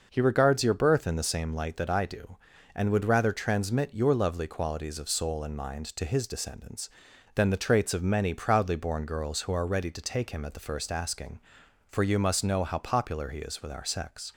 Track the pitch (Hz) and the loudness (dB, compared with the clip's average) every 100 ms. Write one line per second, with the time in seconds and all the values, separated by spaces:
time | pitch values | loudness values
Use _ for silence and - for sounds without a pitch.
0 | _ - 127 120 139 139 120 101 147 156 | _ 2 4 6 6 6 2 4 4 4
1 | - 80 78 82 80 78 80 - 85 92 | 2 0 0 -2 -2 -2 -4 -4 0 0
2 | 90 - - - - - - - 104 104 | 0 -6 -14 -18 -20 -20 -14 -2 2 2
3 | 104 117 113 - - 104 95 123 143 104 | 4 4 4 0 0 0 0 -2 -2 0
4 | 131 131 92 85 80 - 80 78 78 76 | 2 4 2 0 -6 -2 -4 -2 -6 -8
5 | 73 - 82 78 76 73 69 71 80 - | -4 -2 -2 -2 -6 -6 -6 -8 -10 -6
6 | 85 135 120 - - - - - - - | -2 -2 -2 -6 -8 -10 -14 -12 -12 -16
7 | - - _ - 101 95 - 113 98 90 | -20 -20 _ 2 4 4 4 4 4 0
8 | 92 104 95 80 - 110 92 85 85 78 | 2 2 0 -2 2 2 2 -2 -2 -2
9 | 76 80 76 76 - 87 87 95 87 - | -2 -4 -4 -4 -2 -2 0 0 -2 -8
10 | - 127 117 80 73 - - 73 - 82 | -6 -4 -4 -6 -8 -8 -8 -6 -4 -4
11 | 85 - 67 82 _ - - _ _ - | -4 -6 -10 -12 _ -20 -20 _ _ 0
12 | 101 101 98 90 98 95 87 82 - 123 | 2 4 4 2 2 2 0 -2 0 0
13 | - 80 69 76 - - 76 67 - - | 0 -6 -6 -6 -8 -10 -10 -8 -6 -6
14 | 80 - - | -8 -12 -14